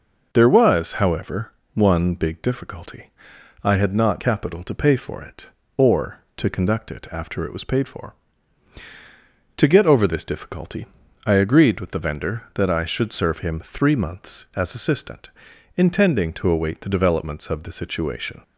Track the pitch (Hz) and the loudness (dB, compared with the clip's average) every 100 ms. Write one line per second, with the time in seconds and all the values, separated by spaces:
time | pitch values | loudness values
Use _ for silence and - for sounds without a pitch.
0 | _ _ _ 120 120 196 226 90 80 - | _ _ _ 4 6 6 6 2 -2 0
1 | 95 80 - 90 110 _ _ - 101 85 | 0 0 -4 -8 -8 _ _ 2 4 4
2 | 87 87 80 80 123 123 - 90 85 - | 0 0 -4 -2 -4 -4 -10 -14 -14 -18
3 | - _ - - - - 101 98 101 101 | -20 _ -20 -20 -20 -4 0 2 2 2
4 | 113 87 - 107 87 82 - - 147 131 | 0 0 -2 -2 -6 -8 -10 0 2 2
5 | - - - - - _ _ - 131 87 | -2 -12 -14 -18 -20 _ _ 2 4 4
6 | 62 - _ - 98 - 92 110 - - | -2 -12 _ -4 -4 0 0 -2 -4 -14
7 | - 82 82 - 80 95 - 131 127 - | -10 -10 -8 -8 -8 -8 -4 -2 -2 -8
8 | - _ _ _ _ _ _ - - - | -16 _ _ _ _ _ _ -20 -20 -20
9 | - - _ _ _ - 147 185 190 135 | -20 -20 _ _ _ 0 6 6 6 4
10 | 98 82 - 82 - 87 - - 101 _ | 4 -2 -6 -8 -8 -12 -10 -12 -12 _
11 | _ _ 113 98 98 139 143 92 90 82 | _ _ 0 2 6 6 6 2 -6 -4
12 | 78 76 78 113 - - 95 82 82 - | -4 -4 -6 -6 -8 -2 0 0 -2 -4
13 | 110 - 87 80 87 80 - - 143 143 | -4 0 -2 -2 -6 -6 -10 0 0 2
14 | 80 90 - - - - 90 - - 147 | -2 -6 -8 -8 -8 -6 -4 -2 -2 -2
15 | - - - _ - - _ - 180 180 | -6 -16 -20 _ -20 -20 _ 0 2 4
16 | 202 123 82 - 95 82 80 - 98 95 | 2 2 -2 -2 0 0 -2 -6 -4 2
17 | 90 82 78 76 - 76 80 - - - | 2 2 -4 -10 -6 -8 -6 -8 -8 -4
18 | 78 58 - - _ | -4 -6 -10 -12 _